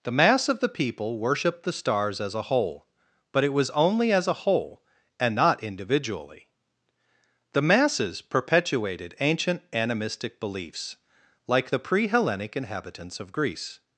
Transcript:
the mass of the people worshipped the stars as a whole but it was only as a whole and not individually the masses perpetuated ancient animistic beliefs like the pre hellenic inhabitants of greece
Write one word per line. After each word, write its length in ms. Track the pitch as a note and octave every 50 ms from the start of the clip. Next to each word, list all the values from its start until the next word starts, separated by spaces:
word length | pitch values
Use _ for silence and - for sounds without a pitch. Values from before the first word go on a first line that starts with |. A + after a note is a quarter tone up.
| _
the 80 | A#2+
mass 380 | A#2+ C3+ D#3 G3 B3+ C4 - -
of 100 | C4 -
the 100 | - A3
people 500 | - - C#3+ A#2+ G#2+ - G#2+ A2 A#2+ A2
worshipped 440 | A2 B2 C#3 C3+ - F3 E3+ - -
the 100 | F#3 -
stars 460 | - - C3+ A2 G#2 G#2 G#2 G2 G2+
as 140 | G#2 G2 G2
a 100 | A2 G#2
whole 440 | - C3+ B2+ G#2+ F2 C#2+ C#2+ _ _ _ _ _ _ _ _ _ _
but 120 | - C#3 C3+
it 100 | C#3+ C3+
was 160 | C#3+ C3+ -
only 400 | - D3 D#3 F3+ G#3 A3+ A#3 A#3
as 160 | G#3 F#3 E3+
a 60 | F3+ E3
whole 480 | - - G3+ F#3+ C3 D2+ D2+ - _ _ _ _ _ _ _ _ -
and 160 | B2+ A#2+ G#2+
not 280 | A2+ C#3+ E3+ - - -
individually 880 | G#2+ G2 F#2 G2 F#2+ C3+ D3+ C#3 A#2 G2+ D#2+ C#2+ C#2+ D2+ D2+ - _ _ _ _ _ _ _ _ _ _ _ _ _ _ _ _ _ _ _ _ _ -
the 80 | C#3+
masses 600 | C#3+ D#3+ F#3+ A#3+ C#4+ D4 - - A2+ F2+ E2+ -
perpetuated 920 | - _ - C3+ - - D#3+ E3+ E3+ - - A#2+ G#2+ G2 F2+ E2+ F2+ E2+ - -
ancient 420 | C3+ D3 E3 D#3+ - F3+ F3+ E3 _ _
animistic 680 | - A#2 A2+ A#2 A#2 G#2+ G#2+ G#2+ - - - A2 _ _
beliefs 560 | A#2 G#2 G2 G2 F2 D2+ - - - - - _ _ _ _ _ _ _ _ _ _
like 240 | - B2 C3 C3 -
the 100 | - C3
pre 280 | - - F#3 G3 A#3
hellenic 480 | G3+ G#3 B3 A3 C3+ G#2 F#2+ G#2 G#2+ -
inhabitants 640 | C#3 C3 F#2+ G#2 F#2 F2+ F#2 - - E2+ F2 - -
of 140 | G#2 F#2
greece 480 | - D3+ D3+ A#2 E2 - - - - _ _ _ _